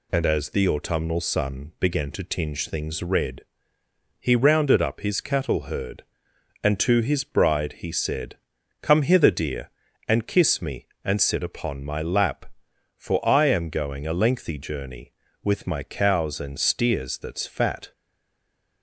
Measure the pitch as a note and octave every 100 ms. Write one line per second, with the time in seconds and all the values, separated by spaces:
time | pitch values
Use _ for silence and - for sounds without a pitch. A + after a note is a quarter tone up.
0 | _ F2 D#2+ D#2 - G2+ F#2+ D2+ - E2
1 | E2 E2+ - - C#2 C2+ D2+ _ F#2 E2
2 | C#2+ - F2+ - D#2 D2 - D#2 D#2 D2+
3 | E2+ F#2 C#2 C2 - _ _ _ _ _
4 | _ _ - B2 C3+ D#3 C#3+ G#2+ D2 -
5 | G#2 G2+ - C#3 B2+ F#2 C#2 D2+ B1+ A#1+
6 | _ _ _ _ _ _ G#2 G#2 - A#2+
7 | A#2 D3 - G#2 E2+ D2+ D2+ - E2+ -
8 | - C2+ B1 - _ _ _ _ - D#3
9 | C#3 F3+ C#3+ E2+ D#2 B1 - _ _ _
10 | - A#2 - F#3 E3 - D#2 B1+ _ _
11 | - G2+ - D#2+ F2 - D#2 C#2 C#2 D2+
12 | D#2+ G2 F#2 - - - _ _ _ _
13 | - F#2+ A2+ C3+ D3+ F#2+ E2 D#2 D2 C#2
14 | D2+ F2 A2+ B2+ - D2 - C#2+ C2+ B1
15 | A#1+ _ _ _ G2+ G2+ - D2+ C2+ -
16 | G2+ F#2 D#2 D2 C#2+ C#2+ - - A#2+ E2+
17 | C2 - B1+ - - - A#2 - - _
18 | _ _ _ _ _ _ _ _